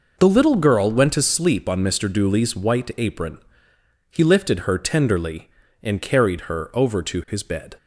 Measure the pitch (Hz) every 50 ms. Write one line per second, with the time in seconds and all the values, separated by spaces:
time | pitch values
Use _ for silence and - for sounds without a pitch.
0 | _ _ _ _ 185 190 190 240 285 311 277 196 147 147 123 104 98 107 110 123
1 | 139 147 - 147 139 - - - 165 180 135 90 - 101 90 92 95 95 92 -
2 | - 101 95 104 101 98 98 107 117 117 - 104 92 110 120 127 127 - - -
3 | 117 101 - - 85 78 76 - _ _ _ _ _ _ _ _ _ _ _ _
4 | _ _ _ - 165 160 185 202 - - 110 87 - - 92 90 - - - 156
5 | 143 117 98 85 82 82 80 82 - _ _ _ _ _ _ _ - 110 101 92
6 | - - - 135 120 98 90 80 - - 82 82 80 - - 120 135 123 104 92
7 | 82 - - 87 - - 107 101 - _ 87 73 65 - - _ _